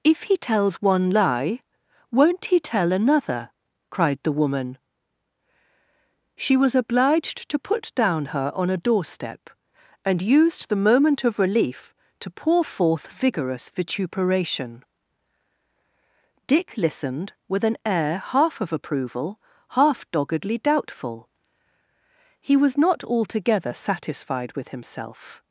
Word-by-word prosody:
'If 315 +2 +4
he 390 -2 +2
tells 205 - 0
one 185 -2 +3
lie, 170 - +2 0.5
won't 300 +9 +4
he 360 -1 +4
tell 210 - 0
another?' 255 +11 +1 0.4
cried 160 -7 +1
the 155 - +1
woman. 135 -3 -2 1.6
She 265 - +3
was 265 -1 +3
obliged 260 +5 +1
to 295 - -1
put 425 - -4
down 170 - 0
her 140 -1 -2
on 185 -1 0
a 185 - 0
doorstep, 205 -1 -2 0.5
and 185 -2 0
used 300 - +3
the 210 -2 0
moment 265 +6 +4
of 235 -3 +1
relief 195 - 0 0.3
to 190 - -8
pour 330 - +1
forth 165 - -1
vigorous 135 - -3
vituperation. 180 -8 -2 1.6
Dick 310 +1 +1
listened 160 -2 -3 0.2
with 195 +2 -1
an 225 0 +1
air 170 -5 0
half 285 +10 +1
of 170 - -3
approval, 145 - -5 0.3
half 280 +1 +2
doggedly 165 +9 -2
doubtful. 125 - -2 1.1
He 280 - +2
was 280 -1 +3
not 330 +4 +3
altogether 220 - -1
satisfied 140 -9 -5
with 135 -3 -7
himself. 125 -3 -11
195 Hz, 120 wpm, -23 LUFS, 155-265 Hz, 1.6 s, If